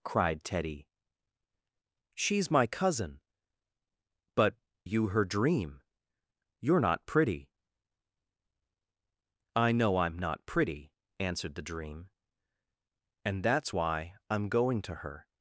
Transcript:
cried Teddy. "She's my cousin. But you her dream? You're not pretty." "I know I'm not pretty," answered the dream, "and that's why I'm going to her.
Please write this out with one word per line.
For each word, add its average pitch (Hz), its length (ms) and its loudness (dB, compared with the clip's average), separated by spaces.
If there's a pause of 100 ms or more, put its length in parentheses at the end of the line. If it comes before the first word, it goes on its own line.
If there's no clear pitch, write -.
cried 82 400 0
Teddy. 78 440 -6 (1300)
"She's 202 360 -2
my 131 160 4
cousin. 113 540 -2 (1120)
But 107 200 4 (280)
you 110 260 0
her 104 160 2
dream? 101 580 0 (800)
You're 151 200 4
not 85 260 2
pretty." 104 440 0 (2000)
"I 117 180 4
know 110 240 4
I'm 85 220 0
not 87 280 -4
pretty," 76 460 -2 (260)
answered 90 360 -4
the 80 80 -8
dream, 80 480 -10 (1120)
"and 98 180 -4
that's 120 320 -2
why 82 420 -2 (140)
I'm 104 200 -2
going 117 340 0
to 85 120 -10
her. 76 320 -12 (140)